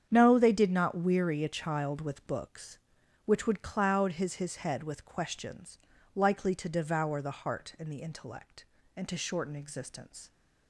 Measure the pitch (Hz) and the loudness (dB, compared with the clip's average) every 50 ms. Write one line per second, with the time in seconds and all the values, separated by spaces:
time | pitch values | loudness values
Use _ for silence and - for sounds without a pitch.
0 | _ _ 220 233 240 240 247 247 240 240 208 202 214 185 185 180 175 - - 175 | _ _ 8 8 10 10 10 8 8 6 8 6 4 4 4 2 2 0 0 0
1 | 170 185 180 185 180 170 151 147 156 151 - - - 165 151 147 143 143 147 147 | 0 2 2 4 2 2 0 0 -2 -4 -4 -6 -4 -4 -2 -2 -2 -2 -4 -4
2 | 156 147 135 - _ - 147 113 - - _ - - - - _ _ _ _ _ | -6 -6 -6 -8 _ -6 -4 -4 -4 -10 _ -20 -20 -20 -20 _ _ _ _ _
3 | _ _ _ _ _ - 214 202 - 226 208 - - - - 220 202 196 196 196 | _ _ _ _ _ 2 2 2 2 -2 -2 -2 -6 -8 -2 0 2 2 4 2
4 | 196 190 156 156 190 180 - - 185 175 - - - 170 170 175 160 156 151 - | 2 0 0 -2 -4 -4 -2 -6 -6 -6 -6 -6 -4 -4 -4 -4 -6 -8 -10 -10
5 | - - - - 165 - - - - 104 85 - 180 - - _ _ _ - _ | -14 -10 -6 -6 -6 -6 -6 -10 -10 -12 -12 -14 -18 -20 -20 _ _ _ -20 _
6 | _ _ _ 196 196 196 202 - - 190 185 - - 175 160 175 156 151 165 156 | _ _ _ 2 2 2 2 2 -2 -2 -2 -2 -6 -4 -4 -4 -2 0 -2 0
7 | 160 151 151 143 139 139 135 - - 147 120 - - - - - 160 156 147 139 | 0 -2 -2 -4 -6 -8 -10 -8 -6 -6 -6 -6 -8 -16 -16 -12 -10 -10 -10 -8
8 | 151 160 151 - - 127 - - - _ _ - - _ _ _ _ _ _ 185 | -10 -12 -12 -12 -14 -14 -14 -14 -16 _ _ -20 -20 _ _ _ _ _ _ -10
9 | 190 - 180 160 - - 185 175 151 143 147 143 143 147 - 135 127 - - - | -8 -8 -6 -6 -6 -4 -4 -4 -4 -4 -8 -12 -12 -10 -12 -12 -12 -12 -14 -18
10 | - - - - - - _ _ _ _ _ _ _ | -20 -18 -20 -20 -20 -20 _ _ _ _ _ _ _